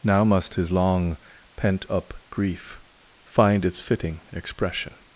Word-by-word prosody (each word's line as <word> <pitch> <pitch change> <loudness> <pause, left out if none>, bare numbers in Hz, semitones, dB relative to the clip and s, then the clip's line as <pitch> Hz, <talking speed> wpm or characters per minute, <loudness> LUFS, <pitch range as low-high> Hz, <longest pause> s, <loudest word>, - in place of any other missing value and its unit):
Now 100 -1 +5
must 100 -4 +3
his 90 -2 -1
long 90 -3 +2 0.4
pent 95 -1 0
up - - -3 0.2
grief 95 -4 -4 0.4
find 100 -2 +4
its 90 0 0
fitting 80 -2 -3
expression. - - -4
95 Hz, 130 wpm, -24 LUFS, 90-100 Hz, 0.4 s, Now